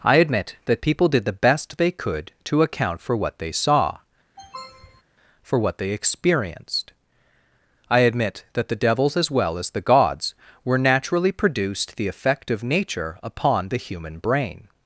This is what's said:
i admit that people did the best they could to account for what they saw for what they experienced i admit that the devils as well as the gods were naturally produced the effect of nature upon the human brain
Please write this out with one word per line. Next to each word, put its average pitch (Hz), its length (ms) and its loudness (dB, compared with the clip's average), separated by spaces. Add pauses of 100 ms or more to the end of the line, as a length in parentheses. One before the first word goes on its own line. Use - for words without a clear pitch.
i 117 120 6
admit 147 500 2
that 120 160 0
people 156 280 2
did 123 160 2
the 104 80 -2
best 135 440 2
they 170 140 2
could 78 400 -6 (140)
to 151 180 2
account 101 380 -2
for 123 140 -2
what 92 220 -4
they 82 140 -8
saw 135 460 2 (1400)
for - 160 0
what 107 200 0
they 95 120 -2
experienced - 1000 -2 (1000)
i 120 100 6
admit 120 440 0 (100)
that 120 140 -4
the 117 80 -4
devils 120 400 2
as 170 140 -2
well 92 280 0
as 90 120 -8
the 98 120 -6
gods 98 500 2 (320)
were 127 140 0
naturally 135 540 2
produced 104 640 -2
the 101 120 -4
effect - 420 -4
of 110 140 -2
nature 120 580 -4
upon 110 460 -2
the 123 80 -4
human 80 420 -10
brain 120 500 -4 (160)